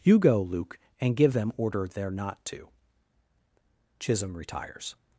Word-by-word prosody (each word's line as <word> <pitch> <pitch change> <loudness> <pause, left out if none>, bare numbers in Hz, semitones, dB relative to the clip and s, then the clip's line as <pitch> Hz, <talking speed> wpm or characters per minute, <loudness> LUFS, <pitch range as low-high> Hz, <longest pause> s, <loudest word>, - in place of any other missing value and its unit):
You 210 +4 +9
go, 135 - +6
Luke, 90 -2 -6 0.2
and 125 -1 +1
give 150 0 +6
them 115 -3 -1
order 110 -4 -2
they're 95 +1 -6
not 100 0 -7
to." - - -9 1.3
Chisholm 100 -6 -1
retires. 80 - -9
105 Hz, 140 wpm, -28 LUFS, 95-125 Hz, 1.3 s, You